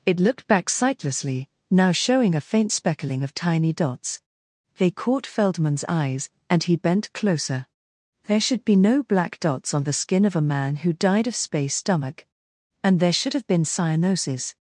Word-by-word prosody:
It 185 -2 +1
looked 220 +9 +1
back 195 -5 +3
sightlessly, 140 - -1 0.2
now 185 -1 +5
showing 245 +2 +3
a 150 - -1
faint 220 +8 0
speckling 140 -7 -2
of 140 +1 -5
tiny 160 -2 0
dots. 150 -7 -4 0.6
They 180 -2 +3
caught 255 +9 -2
Feldman's 165 - 0
eyes, 140 -5 -2 0.2
and 170 -2 +3
he 175 -1 +2
bent 175 +6 0
closer. 145 -10 -2 0.6
There 210 0 +2
should 220 0 0
be 210 -3 +4
no 235 +9 +5
black 185 -4 -1
dots 155 -4 -2
on 145 -1 0
the 145 -1 -3
skin 190 +7 +2
of 195 -5 +1
a 150 -2 +1
man 140 0 -2
who 170 +2 -1
died 200 +7 +2
of 230 - -4
space 140 -7 -2
stomach. 160 -8 -2 0.6
And 190 -3 +3
there 175 -1 +4
should 270 - +1
have 275 -6 -4
been 175 -4 +2
cyanosis... 160 -4 -1
175 Hz, 175 wpm, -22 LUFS, 150-205 Hz, 0.6 s, now